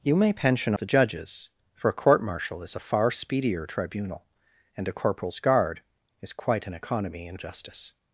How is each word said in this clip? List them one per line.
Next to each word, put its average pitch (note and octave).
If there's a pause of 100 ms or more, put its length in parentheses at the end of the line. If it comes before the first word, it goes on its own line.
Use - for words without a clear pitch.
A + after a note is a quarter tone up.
You C#3+
may G3+
pension B2+
the G2+
judges; G#2 (240)
for -
a G#2
court -
martial F2
is -
a -
far A2+
speedier G#2+
tribunal, F#2+ (520)
and F#2+
a F#2
corporal's -
guard G2+ (400)
is -
quite -
an F#2
economy F2
in F2+
justice. - (200)